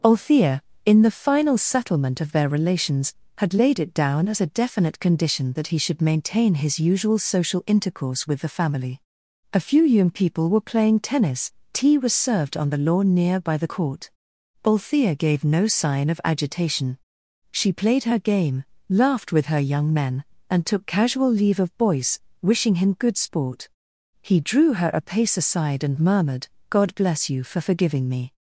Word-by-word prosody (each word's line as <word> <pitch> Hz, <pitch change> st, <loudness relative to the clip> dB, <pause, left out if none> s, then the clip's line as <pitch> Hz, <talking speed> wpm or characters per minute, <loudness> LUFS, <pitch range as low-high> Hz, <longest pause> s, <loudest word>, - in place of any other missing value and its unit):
Althea, 225 Hz, -, +4 dB, 0.2 s
in 215 Hz, 0 st, +7 dB
the 225 Hz, -, +5 dB
final 280 Hz, +1 st, +1 dB
settlement 170 Hz, -, -1 dB
of 155 Hz, -2 st, -5 dB
their 150 Hz, -2 st, +1 dB
relations, 150 Hz, -2 st, -1 dB, 0.2 s
had 200 Hz, -3 st, -2 dB
laid 255 Hz, +7 st, +3 dB
it 180 Hz, -, -4 dB
down 150 Hz, +3 st, 0 dB
as 215 Hz, -1 st, -2 dB
a 190 Hz, -, +1 dB
definite 200 Hz, -2 st, -2 dB
condition 160 Hz, -7 st, 0 dB
that 155 Hz, +3 st, -5 dB
he 165 Hz, -, -2 dB
should 155 Hz, +1 st, -2 dB
maintain 160 Hz, +7 st, +1 dB
his 150 Hz, +1 st, -2 dB
usual 195 Hz, +6 st, +1 dB
social 180 Hz, -2 st, -1 dB
intercourse 175 Hz, -12 st, -1 dB
with 145 Hz, -2 st, -3 dB
the 160 Hz, -, -4 dB
family. 140 Hz, -4 st, -4 dB, 0.5 s
A 195 Hz, -, +3 dB
few 290 Hz, -, +3 dB
young 220 Hz, -, +4 dB
people 170 Hz, -2 st, -1 dB
were 215 Hz, +3 st, +3 dB
playing 220 Hz, -1 st, +2 dB
tennis. 205 Hz, -, -1 dB, 0.2 s
Tea 290 Hz, +3 st, +4 dB
was 245 Hz, -4 st, +1 dB
served 200 Hz, -, 0 dB
on 150 Hz, -1 st, -2 dB
the 145 Hz, -, -2 dB
lawn 180 Hz, +6 st, +2 dB
near 180 Hz, +1 st, +2 dB
by 160 Hz, -3 st, -2 dB
the 165 Hz, -, -3 dB
court. 160 Hz, -5 st, -5 dB, 0.5 s
Althea 215 Hz, -, +1 dB
gave 150 Hz, -1 st, -1 dB
no 160 Hz, +7 st, +2 dB
sign 145 Hz, -8 st, +1 dB
of 170 Hz, +1 st, -3 dB
agitation. 150 Hz, -4 st, -2 dB, 0.5 s
She 195 Hz, -, +1 dB
played 225 Hz, +9 st, 0 dB
her 235 Hz, -1 st, 0 dB
game, 170 Hz, -10 st, -1 dB, 0.2 s
laughed 245 Hz, +3 st, +1 dB
with 155 Hz, -3 st, +2 dB
her 155 Hz, -1 st, 0 dB
young 145 Hz, +2 st, -1 dB
men, 140 Hz, -3 st, -2 dB, 0.2 s
and 180 Hz, -2 st, 0 dB
took 205 Hz, +1 st, -2 dB
casual 245 Hz, +9 st, +1 dB
leave 205 Hz, -3 st, +2 dB
of 185 Hz, -3 st, -2 dB
Boyce, 185 Hz, -, 0 dB, 0.2 s
wishing 220 Hz, +1 st, +2 dB
him 195 Hz, +2 st, +2 dB
good 235 Hz, +2 st, -1 dB
sport. 130 Hz, -6 st, -4 dB, 0.5 s
He 190 Hz, -4 st, +2 dB
drew 275 Hz, -, +3 dB
her 175 Hz, -5 st, -1 dB
a 155 Hz, -, 0 dB
pace 210 Hz, +7 st, 0 dB
aside 150 Hz, -5 st, -1 dB
and 140 Hz, -2 st, -2 dB
murmured: 160 Hz, -7 st, +1 dB, 0.2 s
"God 200 Hz, -2 st, +2 dB
bless 180 Hz, -6 st, 0 dB
you 135 Hz, -3 st, -4 dB
for 175 Hz, +7 st, -6 dB
forgiving 165 Hz, -7 st, -1 dB
me." 125 Hz, 0 st, -5 dB
175 Hz, 175 wpm, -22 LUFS, 150-215 Hz, 0.5 s, in